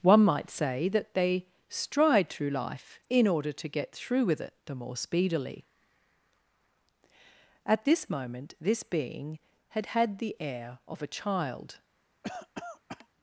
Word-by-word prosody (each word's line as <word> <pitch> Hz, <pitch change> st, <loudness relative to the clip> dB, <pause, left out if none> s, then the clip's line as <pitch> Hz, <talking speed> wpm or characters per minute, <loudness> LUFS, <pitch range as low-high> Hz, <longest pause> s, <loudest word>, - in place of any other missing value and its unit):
One 210 Hz, +4 st, +10 dB
might -, -, +2 dB
say 150 Hz, +3 st, -1 dB
that 215 Hz, +1 st, 0 dB
they 180 Hz, 0 st, +2 dB, 0.2 s
stride 300 Hz, -, +4 dB
through 145 Hz, -1 st, -3 dB
life, 135 Hz, -1 st, -6 dB
in 245 Hz, -1 st, +6 dB
order 150 Hz, -6 st, +1 dB
to 155 Hz, +3 st, -8 dB
get 145 Hz, 0 st, -4 dB
through 255 Hz, +1 st, +1 dB
with 160 Hz, -6 st, +1 dB
it -, -, -9 dB
the 140 Hz, -, -7 dB
more 125 Hz, 0 st, -8 dB
speedily. 170 Hz, 0 st, -1 dB, 2.0 s
At 220 Hz, 0 st, +3 dB
this 315 Hz, +3 st, +4 dB
moment, 130 Hz, 0 st, -6 dB
this 215 Hz, +8 st, +1 dB
being 155 Hz, -1 st, -4 dB, 0.3 s
had 215 Hz, -2 st, -3 dB
had 230 Hz, -4 st, +1 dB
the 220 Hz, 0 st, -4 dB
air 125 Hz, -4 st, -7 dB
of -, -, -10 dB
a 150 Hz, -, -5 dB
child. 195 Hz, -3 st, -4 dB
180 Hz, 135 wpm, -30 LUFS, 145-215 Hz, 2.0 s, One